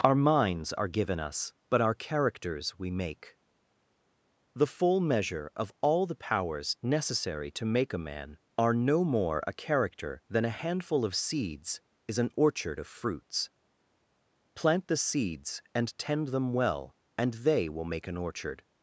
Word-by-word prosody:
Our 135 +1 +8
minds 135 - +4
are 105 - 0
given 95 -2 -1
us, 75 -2 -3 0.2
but 125 - +5
our 110 -1 +4
characters 115 - -2
we 90 -1 -5
make. 90 -4 -6 1.2
The 150 - +5
full 180 +6 +3
measure 105 - 0
of 110 -3 -4
all 165 +6 +4
the 165 - -5
powers 80 -6 -1
necessary 120 - 0
to 110 - -5
make 125 +4 +2
a 90 - -1
man 75 -1 -10 0.2
are 115 0 +5
no 140 +9 +4
more 100 - +1
a - - -3
character - - -1
than 115 0 +2
a 115 -2 -3
handful 165 -6 0
of 95 -4 0
seeds 90 - -2 0.3
is 110 - -4
an 120 0 +3
orchard 150 0 +3
of - - -8
fruits. - - -3 1.0
Plant 170 +4 +3
the 165 - +2
seeds, 85 - -1
and 120 -2 0
tend 150 -1 -1
them 130 -1 0
well, 100 - 0 0.2
and 120 +1 +1
they 115 - +3
will 80 +2 -6
make 80 +1 -5
an 90 -1 -6
orchard. 90 -2 -6
115 Hz, 160 wpm, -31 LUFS, -, 1.2 s, Our